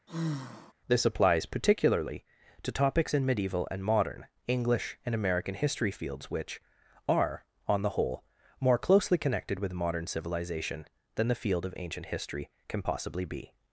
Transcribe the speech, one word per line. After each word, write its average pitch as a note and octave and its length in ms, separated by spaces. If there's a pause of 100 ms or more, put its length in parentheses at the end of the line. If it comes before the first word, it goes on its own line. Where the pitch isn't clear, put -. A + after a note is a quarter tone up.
(880)
This - 180
applies F2 400
particularly F#2 760 (380)
to A#2+ 100
topics C#3+ 420
in C#3 100
medieval F#2+ 460
and F#2+ 140
modern, G2 420 (200)
English A#2+ 600
and A#2 80
American F#2+ 400
history A#2 380
fields C#2 380
which E2 300 (480)
are, G2+ 360 (220)
on G2+ 160
the G2+ 80
whole, B1+ 340 (360)
more B2+ 180
closely F#3+ 400
connected G2+ 420
with F#2+ 120
modern E2+ 340
civilization E2+ 800 (300)
than A2+ 120
the B2 60
field F#2 320
of F#2 120
ancient - 300
history - 440 (180)
can G2+ 140
possibly E2 440
be. D2 280 (200)